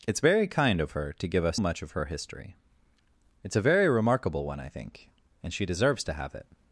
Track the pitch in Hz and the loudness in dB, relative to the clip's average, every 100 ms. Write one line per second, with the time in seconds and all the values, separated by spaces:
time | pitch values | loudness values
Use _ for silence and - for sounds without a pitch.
0 | - 104 151 214 202 - 135 87 76 76 | -2 2 4 4 2 2 2 2 0 -2
1 | 73 - 90 90 82 82 92 82 78 - | -6 -6 -2 2 2 0 -2 -2 -6 -6
2 | 73 76 - - - - _ _ _ _ | -6 -6 -10 -14 -16 -20 _ _ _ _
3 | _ _ _ _ 104 - 110 185 190 117 | _ _ _ _ -2 0 4 4 4 4
4 | 113 127 - 73 71 69 67 67 52 - | 4 2 0 -4 -4 -6 -10 -12 -14 -16
5 | - _ _ _ 87 - 92 87 131 139 | -20 _ _ _ -10 -4 -4 2 2 0
6 | - 76 69 - - _ _ | -6 -8 -8 -12 -18 _ _